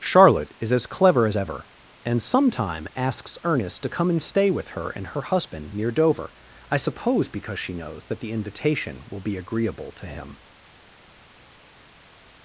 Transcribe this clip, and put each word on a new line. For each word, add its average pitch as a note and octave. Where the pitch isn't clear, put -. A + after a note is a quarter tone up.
Charlotte B2
is A2+
as B2
clever D3+
as G#2+
ever, E2
and A#2+
sometime G2
asks -
Ernest C#3+
to C3
come F3
and E3+
stay G3
with B2
her E2+
and F#2+
her C#3
husband D#2+
near G#2+
Dover, D3+
I C#3+
suppose F#3
because G#2
she -
knows D#2+
that -
the A2
invitation G#2+
will G2
be G2+
agreeable F2+
to -
him. C#2+